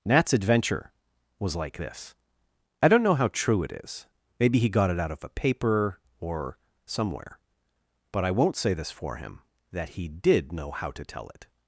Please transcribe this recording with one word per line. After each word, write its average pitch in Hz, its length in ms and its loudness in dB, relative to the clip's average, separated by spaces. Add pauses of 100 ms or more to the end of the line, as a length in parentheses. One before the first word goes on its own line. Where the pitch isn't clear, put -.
Nat's 139 300 4
adventure 110 580 2 (460)
was 90 180 -2
like 80 220 -6
this; - 400 -12 (680)
I 147 60 6
don't 226 160 6
know 196 120 4
how 127 120 2
true 101 360 0
it - 100 -6 (100)
is; - 240 -16 (320)
maybe 120 180 4
he 117 120 4
got 98 220 4
it 87 80 0
out 82 120 -4
of 76 140 -10
a 71 40 -14
paper, 107 720 0 (220)
or 80 360 -6 (280)
somewhere, - 540 -6 (720)
but 98 100 0
I 92 80 0
won't 131 240 2
say 101 180 0
this 80 180 -6
for 62 260 -8
him, 55 240 -14 (320)
that 85 180 -6
he 87 160 -8
did 85 460 0
know 73 180 -8
how 73 220 -8
to - 100 -12
tell - 280 -12
it. - 160 -20 (220)